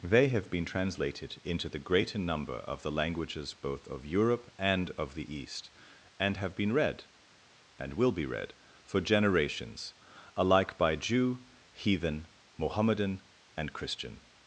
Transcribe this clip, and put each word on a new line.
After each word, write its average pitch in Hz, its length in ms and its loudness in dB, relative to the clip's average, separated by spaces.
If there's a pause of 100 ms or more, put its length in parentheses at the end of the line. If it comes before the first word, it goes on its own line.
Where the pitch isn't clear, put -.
They 117 260 6
have 117 200 0
been 87 160 0
translated 80 760 -4
into 85 260 -4
the 73 160 -8
greater 104 340 2
number 73 460 -4
of 69 180 -8
the 76 100 -4
languages 78 600 -4
both 69 360 -8
of 69 180 -10
Europe 110 500 0
and 95 360 0
of 73 240 -6
the 76 180 -8
East, - 360 -10 (500)
and 98 160 2
have 92 200 -6
been 104 160 -2
read, 123 340 -2 (760)
and 69 140 -8
will 117 180 4
be 82 140 -2
read, 55 280 -6 (300)
for - 160 0
generations, 85 920 2 (420)
alike 95 420 6
by 80 160 4
Jew, 127 460 0 (320)
Heathen, 82 560 0 (280)
Mohammedan, 101 680 0 (340)
and 78 180 -6
Christian. - 460 -8 (260)